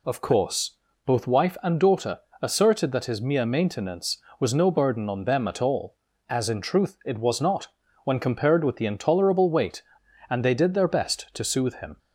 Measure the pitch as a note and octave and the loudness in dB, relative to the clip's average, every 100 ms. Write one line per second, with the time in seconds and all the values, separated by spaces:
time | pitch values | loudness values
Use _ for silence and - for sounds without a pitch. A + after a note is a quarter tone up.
0 | - - - A#2 F2 - - _ _ _ | -6 -8 2 2 2 -4 -6 _ _ _
1 | - B2 - B2+ F3+ - F3+ E3 F#3+ F#3+ | 0 0 2 2 2 -2 -4 2 2 2
2 | G#2+ F2 _ _ C3+ - G#3+ A3 D3 B2+ | -2 -10 _ _ -6 2 2 2 -2 -4
3 | - A2 B2+ C#3+ A#2 C3+ F3+ C3 F#2+ F2 | -4 -6 -2 -2 0 0 -2 -2 -6 -6
4 | - - _ - B2 C#3 F#3 D#3+ C#3 A2+ | -8 -10 _ -4 0 4 2 2 0 0
5 | G#2 G2 F#2+ C3+ G#2 - B2+ C3 - _ | -4 -4 -2 -2 -2 -2 -2 -2 -6 _
6 | _ _ - A#2+ G#2+ A2 - F#3 F#3+ _ | _ _ -6 -4 -2 -4 0 0 0 _
7 | - G#2+ A#2+ A#2 D#3+ G3 - _ _ _ | -8 -2 0 2 0 -2 -8 _ _ _
8 | - C3 C3 A#2+ D3 E3+ D3 A#2+ G#2+ G#2+ | -2 0 0 0 2 4 2 -2 -4 0
9 | - F3 G3 F#3+ F#3 D#3 F#2+ - _ _ | 2 4 4 4 2 2 -2 -6 _ _
10 | _ _ - B2 B2 B2 F3+ F#3+ F#3 D#3 | _ _ -6 0 2 2 2 2 0 0
11 | - - - - A2 C3+ B2+ - D2+ D2 | -2 -6 -8 -8 -2 0 -2 -4 -14 -14
12 | _ | _